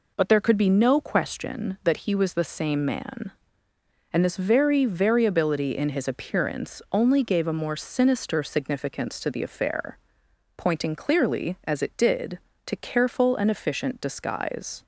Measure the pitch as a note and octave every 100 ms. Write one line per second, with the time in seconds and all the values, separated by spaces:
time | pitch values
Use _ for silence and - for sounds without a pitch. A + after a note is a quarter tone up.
0 | _ - F#3+ G#3+ G#3+ G#3 G3 F#3+ A#3+ D4
1 | - F#3 D3+ - - - - F#3+ E3+ D#3+
2 | - G3+ F#3+ - E3 - D#3 D3 C#3+ F#2
3 | - - - _ _ _ _ _ _ _
4 | _ F3 F3+ - F#3 B3 D4 C#4+ B3+ E3+
5 | G3+ A#3+ A3+ E3 D#3 D3 C#3 - D3 C#3
6 | C3 B2+ - F#3+ - - - - - G#3
7 | A#3+ C#4 A#3+ F3 D#3+ D#3+ D#3 D3+ - -
8 | C4 B3+ - D#3 D3 D#3 C3+ C#3+ C#3 -
9 | A#2+ - D3+ A#2+ - - - - - -
10 | _ _ _ _ _ - F#3 E3 D#3+ D#3
11 | - E4+ A3+ B2 D#3 F#3 - D3 - -
12 | A#3 - - F3+ _ _ - G3+ - A#3+
13 | B3 - B3+ B3 G#3 G#3+ - C#3 C3+ -
14 | C#3 - - A2 - - - -